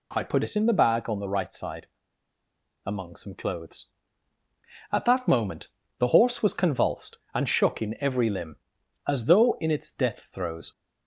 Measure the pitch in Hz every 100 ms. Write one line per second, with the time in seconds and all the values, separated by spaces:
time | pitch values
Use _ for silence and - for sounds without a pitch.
0 | _ 113 101 135 147 208 220 185 120 117
1 | 113 104 98 98 90 - 87 82 - _
2 | _ _ _ _ _ _ _ _ - 101
3 | 87 - 101 92 104 87 82 - - _
4 | _ _ _ _ _ _ _ - - 208
5 | 233 262 220 127 101 82 - _ _ _
6 | 123 170 247 - 208 - 175 127 98 -
7 | - - _ 120 139 - - - 107 110
8 | 139 127 117 95 80 - _ _ _ _
9 | - 139 117 190 240 - 160 147 - -
10 | 123 - _ - 87 82 - _ _ _